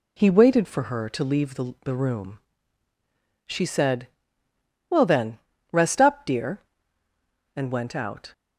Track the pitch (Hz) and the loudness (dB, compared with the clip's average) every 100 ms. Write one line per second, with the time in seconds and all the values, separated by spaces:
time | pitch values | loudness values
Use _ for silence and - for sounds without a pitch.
0 | _ _ 202 185 247 262 180 - - 120 | _ _ 4 8 6 6 -2 -6 -6 -6
1 | 110 - 135 143 139 131 127 - - 127 | -6 -6 -2 -2 -2 -6 -8 -8 -8 -4
2 | 135 117 95 107 _ _ _ _ _ _ | -2 -4 -8 -16 _ _ _ _ _ _
3 | _ _ _ _ - - 180 - 139 123 | _ _ _ _ -14 -6 -4 0 0 -2
4 | 127 _ _ _ _ _ _ _ _ 339 | -8 _ _ _ _ _ _ _ _ 0
5 | 208 143 110 113 _ _ _ 165 165 - | 2 2 0 -10 _ _ _ 0 0 4
6 | 277 285 - 123 120 202 _ _ _ _ | 2 2 -6 -4 -4 -10 _ _ _ _
7 | _ _ _ _ _ - 131 123 120 147 | _ _ _ _ _ -10 -6 -4 -6 -8
8 | 107 104 - _ _ | -8 -10 -20 _ _